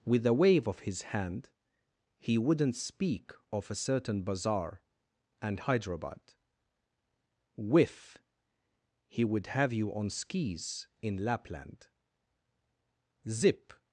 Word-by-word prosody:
With 120 +1 +3
a 120 - +7
wave 175 - +7
of 100 - -3
his 95 -3 -6
hand 95 -5 -5 0.7
he 115 - +1
wouldn't 145 +1 +3
speak - - -3 0.2
of 105 0 -4
a - - -5
certain 110 -2 -1
bazaar 95 -1 -2 0.6
and 105 -2 -3
Hyderabad. 105 - -2 1.4
Whiff! - - +3 0.9
He 115 - 0
would 105 -3 0
have 140 -2 +2
you 110 -2 -1
on 105 -1 -3
skis 120 - -4
in 105 -3 -3
Lapland. 115 +4 -5 1.4
Zip! 110 +1 +2
110 Hz, 110 wpm, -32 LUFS, 100-120 Hz, 1.4 s, a